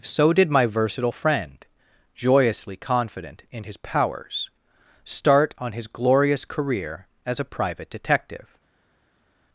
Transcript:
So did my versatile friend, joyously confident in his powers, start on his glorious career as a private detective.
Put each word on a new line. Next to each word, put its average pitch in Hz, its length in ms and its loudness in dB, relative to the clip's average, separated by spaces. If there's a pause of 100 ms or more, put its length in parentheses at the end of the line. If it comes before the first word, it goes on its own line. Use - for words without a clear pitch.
So 160 300 4
did 180 160 4
my 139 160 4
versatile 113 460 -2
friend, 104 560 -4 (500)
joyously 120 640 2
confident 110 760 -6
in 113 140 -12
his 104 120 -12
powers, - 720 -4 (540)
start 147 560 2
on 120 140 -8
his 110 160 -10
glorious 135 560 2
career 95 640 -6 (180)
as 123 140 -4
a - 100 -6
private 87 400 -6
detective. - 640 -4 (1000)